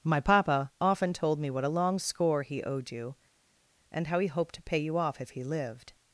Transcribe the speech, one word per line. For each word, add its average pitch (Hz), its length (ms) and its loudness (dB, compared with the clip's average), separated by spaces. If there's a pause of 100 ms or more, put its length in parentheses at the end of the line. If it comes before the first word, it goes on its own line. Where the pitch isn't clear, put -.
My 156 160 2
Papa 147 520 4 (100)
often 185 320 2
told 156 260 0
me 147 100 -2
what 131 140 -2
a 139 60 0
long 180 300 0
score 156 420 0
he 135 220 -6
owed 135 280 -4
you, 120 240 -8 (760)
and 160 160 -2
how 175 100 2
he 196 80 2
hoped 165 300 -2
to - 60 -18
pay - 160 -2
you 156 200 0
off 160 220 0
if 127 100 -8
he 127 140 -8
lived. 127 480 -6 (220)